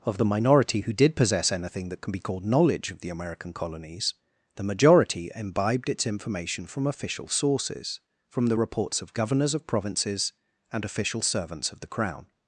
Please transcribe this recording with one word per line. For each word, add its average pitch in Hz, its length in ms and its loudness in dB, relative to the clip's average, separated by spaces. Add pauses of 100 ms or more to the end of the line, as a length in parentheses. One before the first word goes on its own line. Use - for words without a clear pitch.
Of 104 140 -2
the 110 80 4
minority 113 560 4
who 113 120 -4
did 143 220 6
possess 98 360 2
anything 90 380 -4
that 87 120 -8
can - 100 -6
be 95 80 -4
called 92 240 -4
knowledge 123 460 4
of 87 120 -12
the 87 80 -8
American 85 440 -8
colonies, 80 640 -6 (400)
the 101 80 -6
majority 101 720 6
imbibed 107 540 -2
its 135 180 -2
information 101 580 -6
from 139 220 -4
official - 400 -6
sources, - 720 -2 (280)
from 120 200 0
the 113 100 2
reports 107 460 0
of 92 120 -14
governors 135 420 0
of 151 120 -6
provinces 101 640 -2 (400)
and 107 140 -4
official 107 360 -4
servants 82 520 -4
of - 80 -18
the - 60 -12
Crown. 98 420 -4 (180)